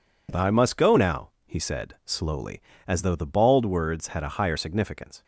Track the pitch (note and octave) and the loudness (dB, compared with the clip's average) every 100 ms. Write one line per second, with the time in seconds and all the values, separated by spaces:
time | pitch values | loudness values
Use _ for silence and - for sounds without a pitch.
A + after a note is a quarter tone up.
0 | _ _ - F2+ F#2+ A2 B2 - F3+ A3+ | _ _ -6 -2 2 4 2 4 4 6
1 | F#2+ D#2 - _ _ D#2+ - C2+ A1+ - | 4 0 -10 _ _ -8 -6 -8 -8 -16
2 | - - D#2+ D2 G#1 G1+ _ _ - F2 | -12 -6 -4 -4 -8 -12 _ _ -4 -2
3 | F2+ D#2+ D2 G2+ A#2 C3+ A2+ F2 D#2+ E2 | 0 -2 -2 2 4 4 2 -2 -2 -4
4 | - E2 D2 - F#2+ D#2 E2 G2+ G2+ - | -6 -8 -8 -4 -2 -2 -4 -4 -4 -6
5 | - - | -16 -20